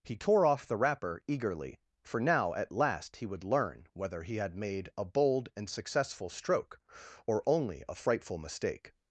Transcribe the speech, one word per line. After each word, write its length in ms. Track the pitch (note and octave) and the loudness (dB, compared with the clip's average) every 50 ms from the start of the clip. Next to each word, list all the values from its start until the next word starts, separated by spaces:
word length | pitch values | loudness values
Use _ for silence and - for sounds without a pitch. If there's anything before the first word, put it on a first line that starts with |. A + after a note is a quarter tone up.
| _ | _
He 140 | - A#2+ | -8 -8
tore 300 | A2 - G3+ G#3+ G#3 F3 | -2 4 6 6 8 8
off 180 | D3+ C#3+ C3 - | 6 6 4 0
the 120 | - A#2+ | -2 2
wrapper 440 | G#2 B2 C#3+ D3 - - F2 E2+ E2+ _ | 4 4 2 2 0 -4 -6 -6 -6 _
eagerly, 520 | - D3 C3+ A#2 G#2 F2 D#2 C#2 C2 - _ _ _ _ _ _ | -4 -2 0 0 -2 -2 -2 -6 -8 -10 _ _ _ _ _ _
for 160 | - - A#2 | -4 -2 0
now 360 | A#2 D#3 E3+ C#3 G#2 F2 F#2 | 2 4 4 4 2 0 0
at 160 | G2+ G2 - | -2 -4 -4
last 460 | - G#2 D3 C#3 G2 D#2 - - - | 0 0 2 2 0 -2 -8 -14 -12
he 100 | - B2 | -10 -8
would 160 | G2+ F#2+ F2 F2+ | -8 -8 -8 -2
learn 440 | F#2+ B2 C#3+ A#2+ F2 B1 A1+ E2+ _ _ | 0 2 2 2 0 -4 -12 -20 _ _
whether 300 | E2+ F#2+ F#2+ F2+ E2+ E2+ | -6 -4 -4 -4 -6 -6
he 140 | E2+ A2+ | -6 -4
had 180 | G#2+ G2+ F#2+ E2+ | -4 -4 -4 -6
made 360 | G2 G#2+ G2+ G2 G2 F#2 - _ | -6 -6 -4 -4 -6 -6 -8 _
a 80 | - G#2 | -8 -8
bold 440 | F#2 _ C#3+ D3 C#3 C3 C3 B2 - _ | -2 _ 4 4 4 4 0 -2 -6 _
and 140 | G#2 G#2 - | -10 -10 -8
successful 580 | - A#2 G#2 - - D3 C3+ - - - G2+ | -8 -10 -10 -2 0 0 0 0 -6 -10 -10
stroke, 540 | F2 - - - - F3+ - - _ - _ _ _ - - - - - - _ | -10 -10 -8 0 0 0 0 0 _ -18 _ _ _ -20 -20 -20 -20 -20 -8 _
or 160 | - A2 G#2+ - | 0 0 2 4
only 380 | C3+ D3+ E3 C#3+ G#2+ D#2+ C2 - | 2 2 2 2 -2 -4 -8 -10
a 60 | - - | -10 -10
frightful 460 | - - C3 A#2 - - - F#2+ E2 | -2 2 2 2 2 0 -6 -8 -6
mistake. 540 | D#2 D#2 - - - G2 - - - - _ _ _ _ | -6 -10 -6 -2 -2 -2 -2 -4 -12 -20 _ _ _ _